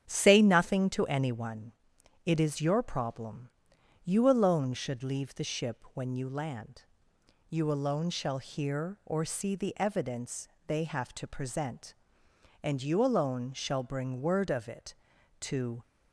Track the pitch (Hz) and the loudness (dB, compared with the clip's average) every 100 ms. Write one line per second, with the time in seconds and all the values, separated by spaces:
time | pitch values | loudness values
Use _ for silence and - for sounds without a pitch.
0 | - - 208 208 214 175 175 196 190 - | -6 4 8 10 10 6 4 0 0 0
1 | - 143 131 117 117 110 117 _ _ _ | 0 0 0 -2 -6 -8 -14 _ _ _
2 | _ _ - 160 156 - 156 214 - 139 | _ _ 0 2 2 2 2 2 2 -4
3 | 117 - 110 110 123 _ _ _ _ _ | -4 -6 -10 -10 -16 _ _ _ _ _
4 | - 202 254 247 190 165 131 123 - 127 | 0 4 6 6 6 4 0 -4 -6 -6
5 | 131 139 135 - 151 - 127 113 - - | -4 -4 -6 -6 -6 -4 -6 -8 -12 -8
6 | 127 127 131 139 160 120 110 - _ _ | -4 -4 -4 -6 -6 -8 -12 -20 _ _
7 | _ _ _ _ _ 160 151 143 143 147 | _ _ _ _ _ -2 0 0 0 0
8 | 175 - 156 135 - - 143 143 170 202 | -2 -2 -4 -4 -6 -4 -2 -2 -4 -10
9 | - 156 160 - 196 196 196 - 202 196 | -4 -4 -2 -4 -4 -2 -4 -2 -2 0
10 | 127 120 123 - - _ - 156 160 143 | -4 -6 -8 -10 -14 _ -4 -4 -2 -4
11 | 123 - 135 - 131 165 139 156 - - | -6 -8 -10 -6 -6 -4 -6 -8 -16 -20
12 | _ _ _ _ _ _ 147 139 139 175 | _ _ _ _ _ _ -4 -2 0 2
13 | 262 220 139 127 123 135 - 135 123 135 | 4 2 0 -2 -6 -8 -4 -4 -4 -6
14 | 127 127 151 190 196 135 110 - - - | -4 -4 0 0 0 -4 -4 -14 -16 -20
15 | _ _ _ _ - 135 123 117 - _ | _ _ _ _ -6 -2 -2 -6 -14 _
16 | _ | _